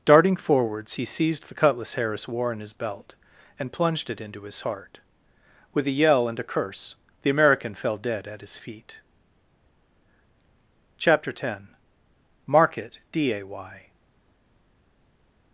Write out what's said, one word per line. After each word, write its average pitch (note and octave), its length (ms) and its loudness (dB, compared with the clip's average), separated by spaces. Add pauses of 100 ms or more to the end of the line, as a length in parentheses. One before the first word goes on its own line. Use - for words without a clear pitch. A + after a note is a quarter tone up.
Darting D#3+ 320 8
forwards A2+ 600 0
he B2+ 100 -4
seized D#3+ 440 -2
the - 60 -16
cutlass B2 380 2
Harris A2 340 -4
wore A#2+ 240 -4
in A2 80 -8
his G#2+ 140 -14
belt, - 420 -12 (440)
and C3 140 -8
plunged E3 360 -2
it A2+ 120 -8
into G#2 220 -12
his G2+ 180 -10
heart. G2+ 400 -8 (760)
With C#3 140 0
a C3+ 100 -2
yell C#3+ 300 6
and A#2 120 -4
a A#2+ 40 -8
curse, - 520 -6 (280)
the C#3 60 2
American C#3 460 4
fell A2 220 -2
dead G#2 300 -4
at G#2 140 -14
his G2+ 160 -12
feet. - 420 -16 (2000)
CHAPTER D3+ 340 2
ten. G2+ 440 -10 (720)
MARKET C#3 520 2 (120)
D C#3+ 220 0
A G2+ 100 -6
Y. G2 460 -16 (1600)